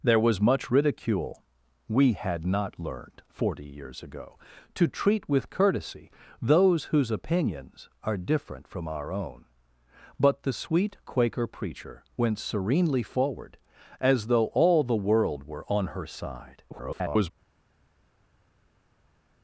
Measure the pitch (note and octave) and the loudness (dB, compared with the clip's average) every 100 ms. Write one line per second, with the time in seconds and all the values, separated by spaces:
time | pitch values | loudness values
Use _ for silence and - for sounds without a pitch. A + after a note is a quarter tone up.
0 | B2 A2+ A#2 G2 G#2+ C3+ - B2+ D3 - | 4 4 4 4 2 2 2 2 2 -2
1 | - G2 C2+ - _ _ _ _ - A2 | -2 -2 -2 -10 _ _ _ _ -4 2
2 | C3+ G2+ G2+ E2+ E2+ G2 G2 - D#2+ B1+ | 4 2 -4 -2 -2 -2 -4 -6 -8 -8
3 | - - _ - A2 D2 D2 C#2 C2+ - | -14 -20 _ -4 -4 -4 -12 -12 -12 -14
4 | D2+ C#2+ B1+ - - - - - F3+ - | -12 -12 -14 -18 -20 -20 -18 0 0 2
5 | G3+ G#3+ - C#3 - - G3 B2 - F#2+ | 0 0 0 -2 -2 0 0 0 -6 -16
6 | - - - - A2+ D#3+ F#3+ E3+ - D3+ | -20 -20 -20 -8 2 4 6 2 2 0
7 | A#2 G#2+ - F3 C#3 D2 C2 - - _ | 2 -2 -2 -2 0 -4 -12 -20 -20 _
8 | - G2+ F#2 D3+ - C2+ - F#2+ E2 D#2 | -4 -4 -2 -4 -4 -14 -10 -8 -6 -6
9 | D2 G2 D#2 B1 - _ _ _ _ - | -4 -6 -6 -10 -20 _ _ _ _ -20
10 | - - C#3 C3+ C#3 - - E3 G3+ - | -20 2 2 2 -4 -4 0 0 0 -6
11 | - - A#2+ B2 A#2 - F#2 D2 - A#1+ | -4 0 0 0 -6 -4 -6 -6 -14 -16
12 | _ - A#2 G#2+ - G#2 F#2+ D#3 E3+ C3 | _ -2 0 0 -2 -2 2 2 2 0
13 | A2+ B2+ C#3 F2+ A1+ - _ _ - - | 0 -2 -2 -4 -12 -18 _ _ -20 -2
14 | B2+ C3 A2 A#2+ A2 B2 F3 E3+ B2 A2 | 2 2 2 2 2 2 4 4 2 0
15 | G2 A2 G2 D2 C2+ D2+ - G#2 F#2 F#2 | 4 4 2 -2 -8 -10 -2 0 0 -4
16 | D#2 - D2 B1+ A1 C2+ _ - - - | -10 -8 -8 -8 -14 -20 _ -12 -10 -6
17 | F2+ E2 F#2 _ _ _ _ _ _ _ | -2 -2 -2 _ _ _ _ _ _ _
18 | _ _ _ _ _ _ _ _ _ _ | _ _ _ _ _ _ _ _ _ _
19 | _ _ _ _ | _ _ _ _